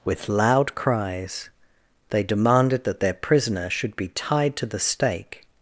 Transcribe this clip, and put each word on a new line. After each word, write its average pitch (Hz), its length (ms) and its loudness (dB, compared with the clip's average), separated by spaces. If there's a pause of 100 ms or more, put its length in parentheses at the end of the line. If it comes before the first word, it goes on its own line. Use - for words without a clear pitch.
With - 260 -4
loud 117 440 2
cries, 95 760 -4 (600)
they 104 140 0
demanded 123 640 2
that 98 140 -2
their 92 140 0
prisoner 110 560 0
should - 280 -6
be 95 180 -6
tied 147 440 0
to - 80 -6
the 107 140 -8
stake. - 680 -4 (140)